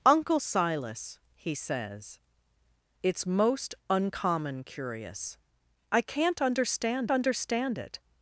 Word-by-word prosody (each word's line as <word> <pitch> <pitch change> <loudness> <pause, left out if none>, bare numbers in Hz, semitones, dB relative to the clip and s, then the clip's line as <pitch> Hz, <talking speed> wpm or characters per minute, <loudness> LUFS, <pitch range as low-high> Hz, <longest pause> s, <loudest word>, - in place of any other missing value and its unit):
Uncle 310 +4 +7
Silas 160 - -1 0.2
he 155 - -4
says: 105 -7 -6 0.8
"It's 185 0 +1
most 215 +8 +2
uncommon 175 -8 0
curious, 115 - -7 0.5
I 225 +2 +6
can't 320 +7 0
understand 250 -1 +1
understand 255 -2 +1
it. - - -9
195 Hz, 95 wpm, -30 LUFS, -, 0.8 s, Uncle